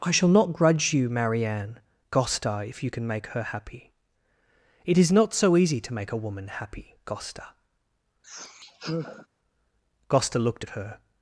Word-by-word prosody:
I 175 - -1
shall 175 +1 +5
not 185 -2 +6
grudge 160 -1 +3
you 130 -4 +2
Marianne, 115 -2 -3 0.3
Gosta, 105 -5 -1
if 130 - -13
you 130 - -2
can 120 -1 -8
make 110 -2 -6
her - - -6
happy. - - -11 0.9
It 175 0 +1
is 180 -1 +6
not 215 +2 +5
so 195 -6 +4
easy 170 -7 +3
to 125 - -10
make 105 -3 -7
a 115 - -3
woman 100 -3 -9
happy, - - -13
Gosta." - - -11 2.6
Gosta 120 - +2
looked 120 0 -3
at - - -10
her. 105 0 -11
120 Hz, 150 wpm, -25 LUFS, 110-170 Hz, 2.6 s, not